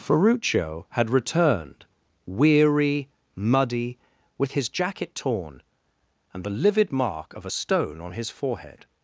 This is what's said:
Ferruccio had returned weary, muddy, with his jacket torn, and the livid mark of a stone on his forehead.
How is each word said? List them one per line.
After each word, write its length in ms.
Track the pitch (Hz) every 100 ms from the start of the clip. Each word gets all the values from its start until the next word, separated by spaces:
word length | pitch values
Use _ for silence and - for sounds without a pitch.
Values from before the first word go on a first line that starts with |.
Ferruccio 840 | - 156 208 240 - 107 80 80 -
had 200 | - 113
returned 760 | 127 - 165 165 98 73 - - _ _ _
weary, 840 | - 95 151 151 151 147 147 143 139 _ _
muddy, 640 | - 104 135 131 120 120 123 _ _ _ -
with 140 | 135
his 160 | 143 120
jacket 460 | - 180 - 175
torn, 480 | - 135 110 78 67 _ _ _ _ _ _ _
and 100 | 95
the 60 | 98
livid 420 | 104 190 202 208
mark 440 | 135 120 80 -
of 100 | -
a 60 | 92
stone 520 | - - 190 98 78
on 120 | 87
his 180 | 95 113
forehead. 580 | - 135 107 76 - - _